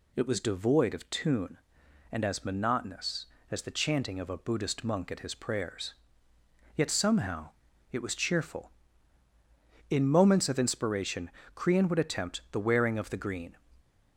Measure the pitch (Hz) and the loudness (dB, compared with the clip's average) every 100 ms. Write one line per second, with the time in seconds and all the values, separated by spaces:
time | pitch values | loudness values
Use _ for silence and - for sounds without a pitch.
0 | _ - 127 110 113 95 110 151 113 87 | _ -2 0 0 0 0 4 4 4 -2
1 | - - 165 123 85 - _ _ - - | -6 -4 0 0 -2 -10 _ _ -20 -20
2 | - 113 107 92 101 95 113 123 101 87 | -8 -2 -2 -2 -4 0 0 0 -2 -8
3 | - - - - _ 104 - - - 147 | -8 -8 -12 -20 _ -8 -6 -4 0 0
4 | 113 92 90 90 - 113 98 - 113 101 | -2 -6 -6 -6 -2 -2 -2 -4 -2 -2
5 | 85 95 90 - - 107 85 - - - | -4 -8 -8 -8 -4 -2 -4 -8 -12 -12
6 | _ _ _ _ _ _ - - 143 - | _ _ _ _ _ _ -10 -2 0 2
7 | 208 220 95 80 78 _ _ _ _ 123 | 4 2 2 -6 -10 _ _ _ _ -6
8 | 113 - - 170 - - - _ _ _ | -6 -4 0 0 -2 -10 -12 _ _ _
9 | _ _ _ _ _ _ _ - - 147 | _ _ _ _ _ _ _ -20 -2 2
10 | 139 160 196 190 - 135 123 - 117 101 | 6 8 8 6 4 2 0 0 0 0
11 | 92 98 87 - - - - 180 185 165 | -2 -6 -8 -14 -20 -4 2 4 4 2
12 | 156 - 90 - - 113 104 120 117 110 | 0 -2 -4 -6 -6 -2 2 4 4 0
13 | 104 98 104 92 85 - _ - _ _ | -4 -4 -4 -6 -10 -16 _ -20 _ _
14 | _ | _